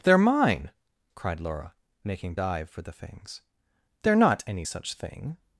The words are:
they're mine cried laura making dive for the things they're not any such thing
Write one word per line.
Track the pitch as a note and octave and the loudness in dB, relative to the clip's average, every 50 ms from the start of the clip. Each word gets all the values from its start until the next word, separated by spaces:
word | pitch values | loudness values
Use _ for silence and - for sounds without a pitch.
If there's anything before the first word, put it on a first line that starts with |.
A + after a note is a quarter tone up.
| - | 6
they're | F#3 F#3 | 6 6
mine | F#3 G3+ A#3 C#4 D4 C4+ C#3+ F#2+ B1+ - - _ _ _ _ _ _ _ _ _ | 8 6 4 4 4 4 2 2 0 -4 -14 _ _ _ _ _ _ _ _ _
cried | - - F#2+ E2 E2 | -8 -6 -6 -4 -4
laura | E2 E2 D#2 D2 - E2 _ _ _ _ _ _ _ | -6 -6 -6 -6 -10 -14 _ _ _ _ _ _ _
making | G#2 F#2+ - - F2+ F2 | -8 -6 -6 -6 -8 -6
dive | F#2+ F#2+ F#2+ F2+ D#2+ D#2 - | -4 -4 -4 -4 -6 -6 -10
for | - - | -12 -14
the | D#2+ - E2+ | -14 -14 -16
things | _ - E2+ - - - - - - _ _ _ _ _ _ _ _ _ _ _ _ - | _ -16 -16 -16 -18 -18 -18 -18 -18 _ _ _ _ _ _ _ _ _ _ _ _ 2
they're | A3 G#3+ | 4 6
not | A3 A#3 E3+ G#2+ - - | 6 6 6 4 0 -2
any | - G2+ F#2 | -8 -6 -6
such | D#2+ - - - - - - | -6 -8 -10 -10 -10 -10 -10
thing | _ - - - - - C#3+ E3 _ _ _ _ | _ -10 -10 -10 -10 -10 -10 -10 _ _ _ _